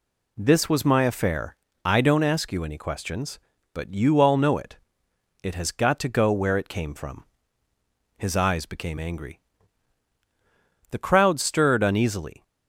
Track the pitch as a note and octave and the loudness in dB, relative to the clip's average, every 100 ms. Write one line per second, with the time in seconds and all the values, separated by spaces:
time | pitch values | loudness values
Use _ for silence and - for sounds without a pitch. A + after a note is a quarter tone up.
0 | _ _ _ - G#2 D#3+ - D3+ D3 C3 | _ _ _ -2 4 4 4 0 4 4
1 | B2+ - F#2+ D#2 A1 _ _ _ - G#2+ | 2 0 -2 -2 -6 _ _ _ 0 2
2 | C3+ D3+ D3+ D#3 - F#2 D#2+ D2+ - D2 | 4 2 2 -2 -4 -6 -6 -8 -8 -8
3 | - E2+ D3 - _ _ _ - - G2 | -8 -8 -8 -14 _ _ _ -12 -8 0
4 | B2+ D3+ C#3 C#3 C#3+ G#2 - - _ _ | 2 4 4 4 2 0 -6 -20 _ _
5 | _ _ _ _ F#2+ F2 E2+ - A#2+ D3 | _ _ _ _ -8 -6 -8 -2 -2 0
6 | C3+ A#2 A2 G#2 F#2+ G2 - F2 D#2 C#2+ | -2 0 2 2 0 -2 -2 -8 -8 -10
7 | C#2+ B1+ _ _ _ _ _ _ _ _ | -14 -14 _ _ _ _ _ _ _ _
8 | _ _ G2 F#2 F#2 E2+ - - E2+ D#2 | _ _ -4 0 0 0 -6 -10 -8 -6
9 | D#2+ E2 C#2 - _ _ _ _ _ _ | -8 -8 -12 -16 _ _ _ _ _ _
10 | _ _ _ _ _ _ _ _ _ B2 | _ _ _ _ _ _ _ _ _ -10
11 | - F#3 G3 D#3 - - D3+ B2 G2+ G2+ | 2 4 4 2 -2 2 2 4 2 2
12 | A#2+ G2+ D2+ - _ _ | 0 -2 -10 -16 _ _